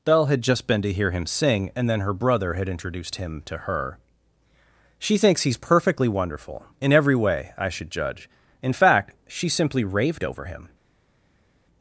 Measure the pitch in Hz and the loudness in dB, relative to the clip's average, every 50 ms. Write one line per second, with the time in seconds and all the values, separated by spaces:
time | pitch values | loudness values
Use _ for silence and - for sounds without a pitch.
0 | _ 160 156 160 151 139 147 127 113 131 123 - - - 117 104 98 104 95 98 | _ 4 4 4 4 2 2 2 2 0 0 0 2 0 0 0 0 -2 0 0
1 | 104 92 87 90 85 - - - 156 143 117 98 98 95 - 127 123 117 113 104 | 0 0 0 -2 -4 -4 -4 0 0 2 2 0 -2 -4 -4 -2 -2 0 0 0
2 | 98 101 98 92 117 127 123 107 95 87 82 92 98 95 90 82 - 92 85 90 | -2 -4 -4 0 0 0 2 2 0 -2 -2 -2 -4 -4 -6 -6 -8 -8 -8 -8
3 | 82 - - - 92 82 80 76 73 - 82 76 - - 92 76 67 65 65 - | -10 -10 -10 -8 -8 -8 -8 -10 -10 -10 -12 -10 -6 -4 -4 -4 -4 -6 -10 -14
4 | _ _ _ _ _ _ _ _ _ _ _ _ _ _ _ _ _ _ _ _ | _ _ _ _ _ _ _ _ _ _ _ _ _ _ _ _ _ _ _ _
5 | - - 214 196 - 202 175 - - 143 117 - - - 170 170 - 196 156 - | -2 0 2 4 4 4 4 4 0 -2 -2 -2 2 2 2 4 4 2 0 2
6 | 131 117 101 95 90 87 76 71 - - 69 57 - - _ _ 135 139 143 156 | 0 0 2 0 -2 -4 -6 -10 -12 -14 -14 -14 -16 -20 _ _ 2 4 4 6
7 | 143 143 135 120 107 98 85 69 - - - - 95 92 - - 85 80 - 82 | 6 4 2 4 2 2 0 0 -4 -10 -8 -6 -6 -4 -4 -6 -10 -8 -6 -6
8 | 76 67 60 - - _ _ _ _ _ _ _ - 131 127 - 190 185 139 104 | -4 -6 -6 -10 -18 _ _ _ _ _ _ _ -4 -4 2 4 4 6 6 4
9 | 104 - - _ _ _ - - - 170 - - 165 139 - 131 110 95 95 101 | 0 -4 -18 _ _ _ -8 -6 -4 -2 0 0 0 0 0 -2 -2 0 0 0
10 | 120 156 170 - 92 67 65 - 71 - - - - - _ _ _ _ _ _ | 0 0 -2 -4 -6 -6 -6 -8 -12 -12 -12 -14 -18 -20 _ _ _ _ _ _
11 | _ _ _ _ _ _ _ _ _ _ _ _ _ _ _ _ | _ _ _ _ _ _ _ _ _ _ _ _ _ _ _ _